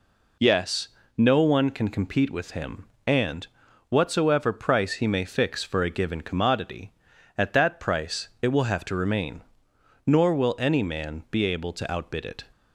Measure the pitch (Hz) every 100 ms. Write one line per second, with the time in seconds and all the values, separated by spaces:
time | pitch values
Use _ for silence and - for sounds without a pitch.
0 | _ _ _ _ 117 95 92 - - _
1 | _ - 117 139 156 139 135 135 107 107
2 | 92 131 139 85 - 85 69 - - _
3 | - 151 92 80 - _ _ _ _ 131
4 | 175 - 156 147 120 104 - 123 98 -
5 | 113 95 92 - 120 - - 95 87 87
6 | 90 82 - 90 113 123 90 58 101 _
7 | _ _ _ - 98 139 165 - - 85
8 | 80 - - _ 123 139 123 98 - 92
9 | 95 107 80 - - _ _ _ _ _
10 | - 156 175 151 123 - 131 156 92 78
11 | 78 78 - 110 98 87 87 85 - 85
12 | 80 80 - - - _ _